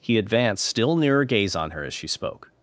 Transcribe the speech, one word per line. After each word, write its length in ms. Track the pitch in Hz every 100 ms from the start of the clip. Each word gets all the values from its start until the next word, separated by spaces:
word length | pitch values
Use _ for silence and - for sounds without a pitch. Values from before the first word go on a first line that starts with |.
He 160 | - 113
advanced 480 | 101 113 120 95
still 320 | - - 120
nearer 300 | 165 143 139
gaze 300 | 131 117 98
on 160 | 90 80
her 120 | 78
as 100 | 71
she 140 | - 80
spoke. 440 | - - - - _